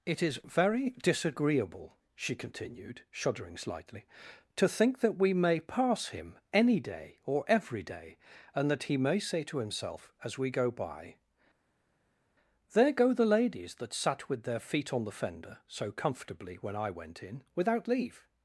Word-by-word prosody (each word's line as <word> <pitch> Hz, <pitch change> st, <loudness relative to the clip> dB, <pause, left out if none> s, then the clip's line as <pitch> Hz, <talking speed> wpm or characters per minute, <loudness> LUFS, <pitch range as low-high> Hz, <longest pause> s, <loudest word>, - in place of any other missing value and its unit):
It 170 Hz, 0 st, -1 dB
is 145 Hz, -8 st, 0 dB
very 225 Hz, +9 st, +2 dB
disagreeable," 150 Hz, -4 st, +1 dB, 0.2 s
she -, -, -3 dB
continued, -, -, -11 dB
shuddering -, -, -3 dB
slightly, -, -, -10 dB, 0.5 s
"to 190 Hz, -, +5 dB
think 235 Hz, +7 st, +3 dB
that 225 Hz, -5 st, +3 dB
we 190 Hz, 0 st, +4 dB
may 175 Hz, -3 st, +4 dB
pass 230 Hz, +7 st, +1 dB
him 85 Hz, +2 st, -12 dB
any 220 Hz, +1 st, +6 dB
day -, -, -11 dB
or 140 Hz, +2 st, -1 dB
every 150 Hz, -, +2 dB
day, -, -, -13 dB, 0.4 s
and 140 Hz, +1 st, +2 dB
that 145 Hz, -, 0 dB
he 145 Hz, -, 0 dB
may 135 Hz, +9 st, +3 dB
say 175 Hz, -5 st, -2 dB
to 145 Hz, -1 st, -5 dB
himself 105 Hz, -5 st, -6 dB
as -, -, -7 dB
we 130 Hz, 0 st, 0 dB
go 125 Hz, -1 st, +1 dB
by, -, -, -9 dB, 1.5 s
There 240 Hz, +8 st, +7 dB
go 250 Hz, -1 st, +5 dB
the 235 Hz, -1 st, +4 dB
ladies 210 Hz, -, +2 dB
that -, -, -9 dB
sat -, -, -1 dB
with 130 Hz, -5 st, -4 dB
their 115 Hz, -2 st, -3 dB
feet 145 Hz, +2 st, -3 dB
on 125 Hz, -3 st, 0 dB
the 105 Hz, -, -7 dB
fender 85 Hz, -4 st, -8 dB
so -, -, -6 dB
comfortably 90 Hz, -1 st, -5 dB
when 105 Hz, +3 st, -8 dB
I 105 Hz, 0 st, -2 dB
went 85 Hz, -1 st, -14 dB
in, 130 Hz, +3 st, -12 dB
without 230 Hz, +6 st, +1 dB
leave!'" 245 Hz, 0 st, -2 dB
160 Hz, 165 wpm, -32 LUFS, -, 1.5 s, There